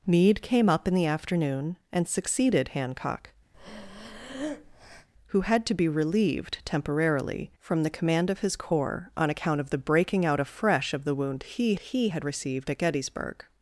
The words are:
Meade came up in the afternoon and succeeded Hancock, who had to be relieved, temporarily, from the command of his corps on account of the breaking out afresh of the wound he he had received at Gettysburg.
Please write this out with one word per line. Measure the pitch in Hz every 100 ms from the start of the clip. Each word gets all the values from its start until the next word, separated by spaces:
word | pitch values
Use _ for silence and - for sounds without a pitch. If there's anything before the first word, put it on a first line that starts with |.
Meade | 190 175 190 214
came | - 240 214
up | 165 185
in |
the | 180
afternoon | 160 156 - 175 147 135 151 180 _
and | 180 170
succeeded | - - - 254 180 131
Hancock, | 143 127 127 131 123 - _ _ - - 214 202 196 226 - 262 262 302 277 - - - - _ _ -
who | 196
had | 190 226
to | 226
be | 190 165
relieved, | 151 156 208 196 - - -
temporarily, | - 151 147 147 160 143 - - - _
from | - 165
the | 156
command | - 165 165 180
of | 190
his | 196 -
corps | - 160 135 - 180 -
on | 147
account | 151 170 147
of | 139
the | 143
breaking | - 156 180 196
out | 170 143
afresh | 139 - 220 156 -
of | 143
the | 139
wound | 139 139 135
he | - - 240 196
he | - 254 226
had | 160
received | 143 - 143 131 131
at | 139
Gettysburg. | 170 143 131 - - - - _